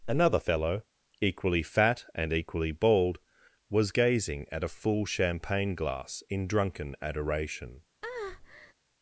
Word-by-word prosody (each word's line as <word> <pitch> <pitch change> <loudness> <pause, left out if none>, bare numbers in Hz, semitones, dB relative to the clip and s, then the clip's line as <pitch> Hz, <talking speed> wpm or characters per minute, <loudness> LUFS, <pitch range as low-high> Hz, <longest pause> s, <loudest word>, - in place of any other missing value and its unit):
Another 170 -1 +4
fellow, 80 +6 0 0.4
equally 90 -3 +2
fat 110 +8 +3
and 80 -1 -2
equally 80 0 -1
bald, 90 0 +4 0.5
was 105 -2 +3
gazing 110 -13 +2
at - - -4
a - - -2
full 105 -1 -1
champagne 90 +2 0
glass 65 -5 -5
in 95 -1 -3
drunken 90 -9 -1
adoration. 75 -3 -4
90 Hz, 115 wpm, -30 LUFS, 80-105 Hz, 0.5 s, Another